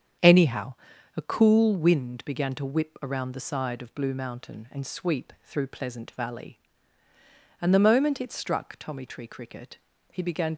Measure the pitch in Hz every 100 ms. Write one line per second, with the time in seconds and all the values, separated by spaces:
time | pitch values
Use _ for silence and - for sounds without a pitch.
0 | _ _ 175 180 160 117 110 - - -
1 | _ - - - 220 220 226 190 160 160
2 | 123 123 - 135 139 131 139 147 156 -
3 | 131 135 127 127 - 139 127 120 123 -
4 | 139 131 131 120 - 110 113 139 131 -
5 | 180 139 - - _ 151 135 - 127 117
6 | 113 - 120 120 - - _ _ _ _
7 | _ _ _ _ _ _ 175 196 208 240
8 | 294 277 247 - - 151 - - - 139
9 | 127 - 117 - 120 - - - _ _
10 | _ - 175 170 160